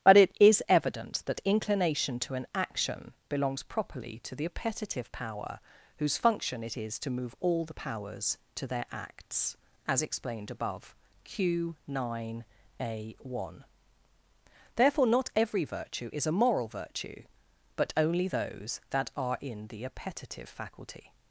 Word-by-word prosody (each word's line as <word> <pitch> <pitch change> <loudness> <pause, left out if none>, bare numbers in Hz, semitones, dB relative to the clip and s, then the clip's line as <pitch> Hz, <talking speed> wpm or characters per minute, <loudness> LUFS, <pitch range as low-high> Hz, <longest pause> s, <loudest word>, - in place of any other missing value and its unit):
But 195 +1 +12
it 195 -2 +11
is 210 0 +11
evident - - +3
that - - -3
inclination 195 - +2
to 125 +2 -3
an 130 -1 -4
action - - -1 0.2
belongs 140 -2 0
properly 125 - -6
to - - -7
the 150 - -3
appetitive 200 - -4
power, 110 -4 -7 0.4
whose 150 -1 +2
function 205 - +2
it 115 -1 -5
is 110 -2 -3
to 140 - -3
move 125 -1 -4
all 170 -2 +1
the 160 - -13
powers 105 -1 -2 0.2
to - - -4
their - - -3
acts, - - -2 0.3
as - - +5
explained 110 -4 -4
above - - -6 0.3
(Q. 170 -3 -1
Nine, 115 -4 -4 0.3
A. 110 -3 -5
One). 125 -2 -7 1.1
Therefore 275 +3 +6
not 245 +2 +3
every 215 -6 +2
virtue 120 -3 -6
is 150 +1 +2
a 155 - +1
moral 205 - +3
virtue, - - -7 0.5
but - - 0
only 170 +4 +3
those 110 - -3
that 135 0 0
are 125 -3 -1
in 110 -6 -8
the 110 +3 -9
appetitive 130 - -9
faculty. - - -12
140 Hz, 145 wpm, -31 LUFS, 115-190 Hz, 1.1 s, But